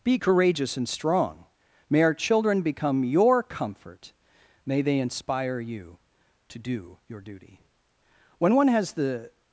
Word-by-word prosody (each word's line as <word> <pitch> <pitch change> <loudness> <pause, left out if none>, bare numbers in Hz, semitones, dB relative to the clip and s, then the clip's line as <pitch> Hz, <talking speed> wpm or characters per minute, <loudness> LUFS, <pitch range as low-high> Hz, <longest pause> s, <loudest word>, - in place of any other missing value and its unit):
Be 250 +1 +3
courageous 180 - +2
and 125 -2 -3
strong! 115 - -2 0.4
May 150 +3 +4
our 160 -1 +4
children 215 +3 +1
become 145 -4 -1
your 235 - +4
comfort, 105 - -11 0.5
may 135 +1 -1
they 140 -1 0
inspire 130 0 -4
you 105 -8 -12 0.5
to 120 - -16
do 110 -8 -9
your 110 -3 -14
duty 100 -1 -20 0.8
When 175 +7 +4
one 280 0 +6
has 220 -7 +1
the 130 -7 -4
135 Hz, 140 wpm, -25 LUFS, 115-180 Hz, 0.8 s, one